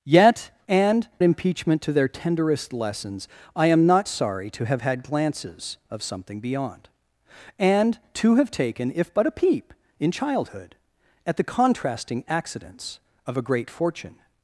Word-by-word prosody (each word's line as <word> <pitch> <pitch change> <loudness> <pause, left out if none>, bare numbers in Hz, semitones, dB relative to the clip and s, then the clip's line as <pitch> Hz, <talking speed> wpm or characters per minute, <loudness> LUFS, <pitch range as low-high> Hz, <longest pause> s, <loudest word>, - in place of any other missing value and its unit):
Yet, 185 +11 +7 0.2
and 210 +4 +3
impeachment 170 -2 +2
to 150 - -2
their 140 -3 +3
tenderest 160 -3 -2
lessons, 105 -4 -6 0.3
I 160 -2 +3
am 165 0 +6
not 185 +3 +5
sorry 95 0 -3
to 115 - -6
have 130 0 -1
had 125 0 -2
glances 150 +2 -4
of 110 -1 -9
something 100 +1 -8
beyond; 130 +1 -6 0.7
and 210 +4 +3 0.2
to 230 +1 +4
have 280 -2 +4
taken, 125 -1 -3
if 170 0 -2
but 210 - +3
a - - +1
peep, 350 -5 0 0.3
in 155 +3 +1
childhood, 270 +8 -4 0.5
at - - -2
the - - +2
contrasting 135 - 0
accidents 165 +1 -6 0.3
of 130 - -6
a - - +1
great 120 -2 -2
fortune. 170 +1 -5
155 Hz, 150 wpm, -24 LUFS, 125-190 Hz, 0.7 s, Yet